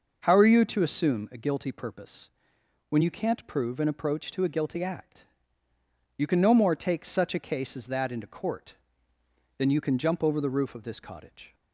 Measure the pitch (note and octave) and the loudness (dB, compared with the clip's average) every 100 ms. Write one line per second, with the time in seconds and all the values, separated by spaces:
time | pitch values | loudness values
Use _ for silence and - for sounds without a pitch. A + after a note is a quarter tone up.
0 | _ _ - G3 G#3+ A#3 A3 - E3 - | _ _ 4 8 8 8 4 2 -2 0
1 | D#3+ A2+ G#2 B2 C#3+ C#3+ C3+ - A#2+ G2 | 0 0 -4 -6 -4 -4 -6 -8 -10 -10
2 | G2+ - - _ _ _ _ _ _ D3+ | -18 -18 -20 _ _ _ _ _ _ 2
3 | E3+ - A3 A#3 - C#3+ A#2+ B2+ D3+ D3+ | 2 0 -2 -2 -4 -4 -4 -2 -2 -2
4 | D3+ D3+ - - F#3 D3 D#3 F3 F3+ F3+ | -4 -4 -6 -4 -2 -2 -4 -6 -8 -8
5 | _ - _ _ _ _ _ _ _ _ | _ -20 _ _ _ _ _ _ _ _
6 | _ - D3 F3 G3 A#3+ G3 D#3+ - E3+ | _ -6 0 2 6 6 4 0 -2 -4
7 | - - F3 - - C#3 C3 C3 A#2+ C3 | -2 -2 -2 -4 -6 -6 -6 -8 -6 -6
8 | C3 A#2+ G#2 - - F#2 - - _ _ | -4 -6 -10 -8 -8 -8 -14 -20 _ _
9 | _ _ _ _ _ _ C3+ D3 D3 B2+ | _ _ _ _ _ _ 0 2 2 0
10 | D#3+ E3+ D#3 D3+ C#3 C3+ C3+ A#2+ G#2+ G#2+ | 0 0 0 0 -2 -2 -4 -6 -12 -12
11 | - E2 D#2+ - - _ _ | -14 -18 -18 -20 -20 _ _